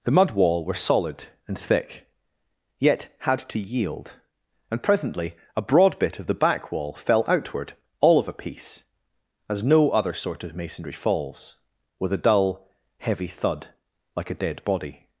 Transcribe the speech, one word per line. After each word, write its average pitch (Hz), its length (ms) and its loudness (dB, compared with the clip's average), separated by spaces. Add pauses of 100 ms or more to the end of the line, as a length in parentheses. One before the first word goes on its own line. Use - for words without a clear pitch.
The 120 80 0
mud 175 200 4
wall 87 340 2
were 92 80 -4
solid 87 520 0 (220)
and 95 100 -4
thick, - 500 -2 (720)
yet 139 300 0 (100)
had 131 200 0 (100)
to 117 100 -4
yield, 95 600 -6 (520)
and 120 100 -4
presently 87 540 0 (200)
a 113 60 -2
broad 165 380 4
bit - 180 0
of 92 80 -10
the 101 80 -2
back - 380 0
wall 73 220 -6
fell 113 340 0
outward 139 460 -2 (260)
all 160 180 6
of 127 100 0
a 170 60 -8
piece, - 500 -8 (640)
as 104 140 -2
no 147 300 4
other 95 220 0
sort - 300 -6
of 80 120 -10
masonry 85 360 -8
falls, 73 680 -4 (400)
with 92 120 0
a 98 60 0
dull, 98 500 2 (300)
heavy 95 300 -4
thud 85 400 -4 (480)
like 87 160 -6
a 87 40 -4
dead 82 300 -6
body. 78 420 -6 (120)